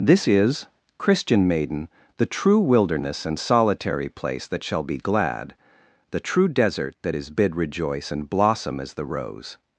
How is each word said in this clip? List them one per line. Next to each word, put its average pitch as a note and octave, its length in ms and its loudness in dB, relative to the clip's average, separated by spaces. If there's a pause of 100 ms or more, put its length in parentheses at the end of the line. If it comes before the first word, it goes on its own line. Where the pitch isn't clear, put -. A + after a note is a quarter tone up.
This D#3 240 6
is, G#2+ 380 2 (320)
Christian A#2 500 2
maiden, D#2 400 -2 (300)
the A#2 80 2
true G3 320 2
wilderness F2+ 680 2
and D#2+ 140 -2
solitary F#2+ 720 0
place C2 380 -8
that - 160 -6
shall E2+ 180 -4
be C#2+ 160 -4
glad, D2+ 560 -2 (560)
the - 100 -4
true F#3 280 2
desert G2+ 560 0
that E2+ 120 -2
is D2 160 -6
bid F2+ 240 2
rejoice D2+ 560 -4
and D2 200 -6
blossom G2 500 0
as C2+ 140 -10
the D#2 100 -8
rose?. A#1+ 540 -10 (220)